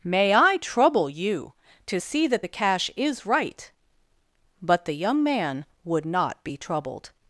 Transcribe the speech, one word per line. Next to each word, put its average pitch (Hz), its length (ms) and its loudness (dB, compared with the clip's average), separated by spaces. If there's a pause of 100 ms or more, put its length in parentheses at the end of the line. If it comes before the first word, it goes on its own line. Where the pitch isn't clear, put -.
"May 190 300 2
I 359 240 6
trouble 240 540 2
you 175 420 -4 (320)
to 185 160 -2
see 302 300 0
that 233 160 0
the 180 80 -8
cash 190 480 0
is 277 260 -2
right." 240 480 -4 (880)
But 175 220 2
the 156 100 -4
young 226 300 0
man 160 400 -2 (220)
would 165 180 -2
not 165 400 -2
be 143 140 -10
troubled. 139 540 -8 (180)